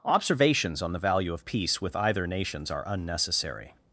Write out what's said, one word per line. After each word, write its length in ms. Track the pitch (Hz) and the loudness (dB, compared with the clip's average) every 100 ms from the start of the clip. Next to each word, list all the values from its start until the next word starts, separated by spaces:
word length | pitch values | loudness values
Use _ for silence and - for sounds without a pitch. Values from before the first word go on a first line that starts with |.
Observations 760 | 139 190 - 139 143 147 90 73 | 4 2 4 4 6 6 0 -2
on 120 | 87 | -4
the 60 | 87 | 0
value 320 | 98 95 87 | 2 2 2
of 140 | 82 | -4
peace 380 | - 113 87 - | -4 -2 -2 -2
with 120 | 92 | -2
either 320 | 87 107 98 | 0 0 2
nations 460 | 87 92 95 73 76 | 0 -2 -4 -6 -6
are 140 | 73 - | -6 -4
unnecessary. 840 | 98 85 85 - - 78 55 52 - _ | -4 -4 -4 -2 -2 -4 -8 -14 -20 _